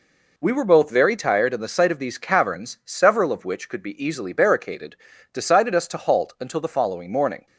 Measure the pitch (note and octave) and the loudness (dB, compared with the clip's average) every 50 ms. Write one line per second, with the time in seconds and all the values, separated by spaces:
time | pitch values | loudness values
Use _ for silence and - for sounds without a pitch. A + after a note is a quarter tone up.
0 | _ _ _ _ _ _ _ _ C#3+ F#3+ B3+ C#4+ C4 F#3+ E3+ D#3 D3 - A2+ B2 | _ _ _ _ _ _ _ _ -4 -2 -2 -2 2 6 6 6 6 4 2 2
1 | C#3+ F#3+ A#3 G3+ - C#3 G2+ G2+ A#2 B2+ C3 A2 A2 G#2+ - - F3 F3+ E3 C#3 | 2 2 0 -2 -2 0 2 2 2 0 -2 -4 -8 -6 0 0 0 0 0 -4
2 | C3+ B2 A2+ - - - F#3 - A2+ G2+ F2 F2 G#2+ - - _ _ - - - | -6 -10 -10 -12 -4 0 0 0 2 0 -4 -8 -12 -16 -18 _ _ -16 -2 4
3 | F3+ G3 G#3+ A3+ F#3 D3 A2+ F#2 - F#2 F#2 - - _ - G#2+ F2+ G2+ F#2+ - | 4 4 4 4 -2 -2 -2 -6 -4 -6 -6 -6 -6 _ -10 -10 -10 -12 -10 -8
4 | C#3 D3+ D#3+ C3+ G#2 F#2 F2+ - F3+ G#3+ E3+ - - - E2 - D#2 D#2 - _ | -8 -8 -6 -6 -10 -6 0 2 4 4 4 0 0 -10 -12 -12 -12 -18 -18 _
5 | _ - - - - _ _ B2+ - - E3 G3 A3+ A#3 F#3 E3+ - - - D#3 | _ -20 -20 -20 -20 _ _ -8 0 4 4 4 4 4 0 -2 -2 -2 -12 -6
6 | - - C3+ G2 E2+ - - _ B2+ B2+ - D#3+ C3+ - - C3+ B2 G2+ F#2+ F2 | 0 0 2 2 0 -4 -10 _ -14 -6 -6 -6 -6 -4 -2 -2 -2 -2 -4 -8
7 | F2 F2+ G#2+ C#3 C#3+ B2 E2+ - _ _ _ | -10 -6 -2 -2 -2 -2 -2 -8 _ _ _